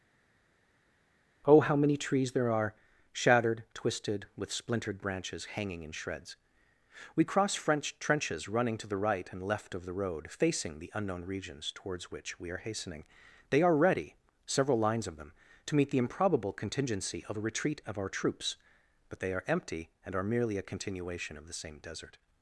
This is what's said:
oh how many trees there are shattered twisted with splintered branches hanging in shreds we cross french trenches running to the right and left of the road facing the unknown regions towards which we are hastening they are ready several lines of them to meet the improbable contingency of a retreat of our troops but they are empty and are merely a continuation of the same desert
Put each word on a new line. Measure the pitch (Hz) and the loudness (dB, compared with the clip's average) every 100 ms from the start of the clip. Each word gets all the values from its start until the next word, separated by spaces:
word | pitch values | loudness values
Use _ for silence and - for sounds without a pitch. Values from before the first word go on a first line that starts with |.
| _ _ _ _ _ _ _ _ _ _ _ _ _ _ - | _ _ _ _ _ _ _ _ _ _ _ _ _ _ 8
oh | 151 | 8
how | 135 143 | 10 4
many | 147 143 | 4 2
trees | - 139 127 | 0 0 2
there | 135 120 | 0 2
are | 110 107 - _ _ _ | 2 0 -4 _ _ _
shattered | - - 120 113 113 - | 2 6 6 6 -2 -8
twisted | - 120 - - 104 - | -4 -4 -4 -4 -6 -8
with | - 98 | -10 -8
splintered | - - 117 107 98 | -6 -2 -2 -2 -6
branches | 101 92 - 85 | -4 -6 -8 -10
hanging | - - 101 85 | -8 -6 -6 -6
in | 78 | -10
shreds | - - 76 - - _ _ _ _ _ - - | -10 -8 -8 -10 -20 _ _ _ _ _ -20 -4
we | - | 0
cross | 165 202 202 | 2 4 2
french | - - 147 - - | 0 0 0 -2 -6
trenches | - 151 - 82 95 | 0 0 0 -6 -2
running | 110 120 110 | 0 0 -2
to | 107 | -4
the | 101 | -2
right | 104 98 - | 0 -2 -4
and | 92 | -8
left | 95 104 - | -4 -4 -4
of | 92 | -10
the | 87 | -6
road | 90 98 78 - | -4 -4 -4 -10
facing | - 165 165 - 76 | 0 0 0 -8 -10
the | 87 | -10
unknown | 110 101 90 | -6 -6 -6
regions | 87 98 90 73 - | -6 -8 -8 -12 -12
towards | - 101 90 - | -10 -8 -8 -10
which | 73 - - | -12 -12 -10
we | 87 | -8
are | 90 | -8
hastening | 113 107 98 76 - - - - _ | -8 -8 -10 -12 -16 -20 -20 -20 _
they | 139 | 6
are | 175 151 | 6 8
ready | 180 147 78 _ _ _ - | 6 4 -2 _ _ _ -2
several | - 139 117 | 2 4 4
lines | 107 113 101 | 4 2 -4
of | 78 | -10
them | 73 _ - - - | -16 _ -20 -16 2
to | |
meet | 147 139 | 4 4
the | 135 | 2
improbable | 120 - 190 147 101 | 0 2 2 4 0
contingency | - 104 - 131 98 - 87 - | -4 -4 -2 -2 -2 -4 -8 -6
of | 104 | -4
a | 110 | -2
retreat | - 151 151 - | -2 -4 -4 -8
of | 101 | -4
our | 95 | -4
troops | - 127 - - - _ _ _ _ _ | 0 -2 0 -8 -8 _ _ _ _ _
but | - | -6
they | 95 | -4
are | 92 - | -2 -2
empty | 175 - 80 82 _ | -2 -2 -8 -8 _
and | - | -6
are | 95 | -4
merely | 98 120 120 98 | 0 0 0 -2
a | |
continuation | - 98 - 92 87 85 - 76 | -6 -8 -6 -6 -6 -8 -8 -12
of | 78 | -14
the | |
same | - 82 76 | -14 -14 -14
desert | 85 80 78 - _ _ | -14 -14 -14 -20 _ _